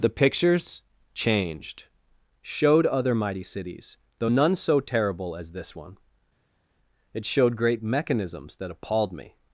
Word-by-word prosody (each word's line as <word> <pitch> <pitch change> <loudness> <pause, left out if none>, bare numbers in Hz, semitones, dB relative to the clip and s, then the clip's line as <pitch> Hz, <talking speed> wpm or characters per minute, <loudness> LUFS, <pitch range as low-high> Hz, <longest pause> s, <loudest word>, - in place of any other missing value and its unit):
"The 115 - +4
pictures 170 +8 +2 0.3
changed, 95 - -2 0.6
showed 155 +2 +4
other 130 -2 +1
mighty 100 -4 -2
cities, 90 0 -10 0.2
though 115 -1 -1
none 145 +9 +4
so 155 -5 +2
terrible 100 -9 -2
as 85 0 -12
this 95 - -9
one. - - -16 1.2
It 110 - -6
showed 120 +1 +3
great 115 0 +1
mechanisms 110 - -3
that - - -8
appalled 110 -3 -2
me. 85 - -15
115 Hz, 130 wpm, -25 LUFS, 95-135 Hz, 1.2 s, The